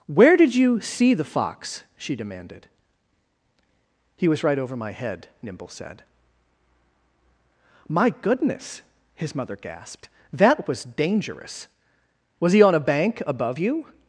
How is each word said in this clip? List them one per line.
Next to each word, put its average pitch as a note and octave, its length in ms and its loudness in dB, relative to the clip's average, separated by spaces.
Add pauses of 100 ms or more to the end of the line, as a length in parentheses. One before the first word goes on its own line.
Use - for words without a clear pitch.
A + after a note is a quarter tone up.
"Where A3 280 8
did D4+ 200 4
you B3 260 4
see B3 320 2
the D#3+ 100 0
Fox?" - 600 -6 (120)
she - 200 -6
demanded. F#2+ 520 -12 (1500)
"He F3+ 100 0
was D3+ 160 0
right D3 140 2
over C3 180 -6
my A2 180 -8
head," G2+ 340 -10 (160)
Nimble F#2 260 -14
said. E2 340 -16 (1800)
"My F3+ 220 2
goodness!" - 720 -4 (320)
his - 220 -8
mother A#2 200 -6
gasped. F2 540 -16 (240)
"That G#3 340 2
was C3+ 180 -6
dangerous. D3+ 840 -6 (720)
Was F3 140 2
he G#3 100 8
on F#3+ 100 6
a D#3+ 60 2
bank D3 480 0
above B2+ 320 -4
you?" C4 300 -4 (200)